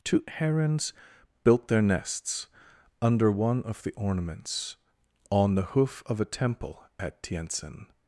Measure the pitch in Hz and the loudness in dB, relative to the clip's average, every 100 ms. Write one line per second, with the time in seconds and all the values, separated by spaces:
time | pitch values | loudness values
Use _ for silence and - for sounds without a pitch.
0 | - - - - 156 156 156 151 - - | 2 0 0 -4 -2 0 0 0 -4 -10
1 | - - _ _ 120 120 - 110 104 92 | -20 -20 _ _ 4 4 4 2 4 2
2 | - - - - - - - - _ _ | -2 -10 -8 -10 -10 -20 -20 -20 _ _
3 | 117 117 110 101 110 123 110 104 - - | 2 4 4 4 0 0 -4 -6 -8 -4
4 | 101 92 85 78 - - - - _ _ | -2 -2 -4 -8 -10 -8 -10 -14 _ _
5 | _ _ _ 101 101 95 90 135 135 - | _ _ _ 2 4 2 2 2 0 -2
6 | - 107 107 - 127 117 71 - - - | -6 -4 -2 -2 -2 -2 -10 -14 -20 -10
7 | 80 _ - 85 82 - 76 - - _ | -10 _ -8 -8 -6 -10 -10 -16 -20 _